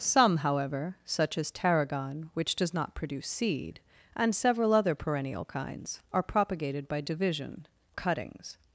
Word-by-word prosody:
Some, 240 -10 +7
however, 140 +3 -1
such 160 -2 0
as 155 -1 -2
tarragon, 150 -2 0
which 165 0 0
does 180 -2 0
not 155 -4 -3
produce 140 -3 -6
seed, 230 - -2 0.4
and 230 -1 +3
several 230 0 +4
other 210 -6 +5
perennial 145 -2 -3
kinds, - - -7
are 185 - +4
propagated 155 -10 -1
by 150 0 -2
division, 160 -1 -3 0.3
cuttings. - - -4
160 Hz, 135 wpm, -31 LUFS, 145-190 Hz, 0.4 s, Some